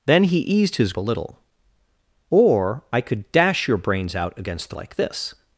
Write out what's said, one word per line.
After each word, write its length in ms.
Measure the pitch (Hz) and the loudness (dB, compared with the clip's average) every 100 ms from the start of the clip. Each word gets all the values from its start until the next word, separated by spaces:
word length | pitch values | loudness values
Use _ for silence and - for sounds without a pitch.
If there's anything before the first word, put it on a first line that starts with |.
Then 200 | - 165 | 4 4
he 140 | 196 170 | 4 0
eased 380 | - 208 202 - | 0 0 0 0
his 160 | 104 90 | -2 -2
a 40 | |
little. 380 | 101 113 - - _ _ _ _ _ _ _ _ _ | -4 -4 -6 -14 _ _ _ _ _ _ _ _ _
"Or 540 | 180 233 110 92 127 _ | 4 4 4 0 -4 _
I 100 | 120 | -4
could 300 | - 110 - | -2 -6 0
dash 360 | 160 180 185 - | 2 2 0 -2
your 100 | 104 | -2
brains 380 | 101 95 92 | 0 -2 -2
out 220 | 90 87 - | -4 -6 -6
against 300 | 95 85 - | -10 -10 -10
the 60 | |
like 240 | - - - | -12 -10 -4
this." 380 | - - - - _ | -4 -4 -12 -12 _